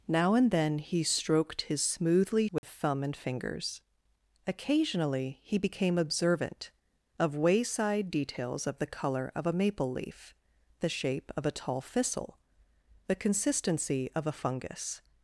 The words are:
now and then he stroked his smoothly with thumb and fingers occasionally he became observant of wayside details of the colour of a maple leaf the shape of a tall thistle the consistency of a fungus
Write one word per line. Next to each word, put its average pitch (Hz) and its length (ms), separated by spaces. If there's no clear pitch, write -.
now 170 260
and 247 180
then 156 280
he 160 240
stroked - 600
his 147 200
smoothly 190 680
with 160 160
thumb 139 360
and 143 140
fingers - 640
occasionally 165 960
he 208 160
became 185 400
observant 165 720
of 156 160
wayside 208 760
details 139 560
of 135 120
the 147 80
colour 131 480
of 147 120
a 170 60
maple 180 380
leaf - 440
the 170 80
shape 139 480
of 143 100
a 143 40
tall 131 300
thistle - 580
the 190 80
consistency 175 1000
of 156 120
a 151 60
fungus - 680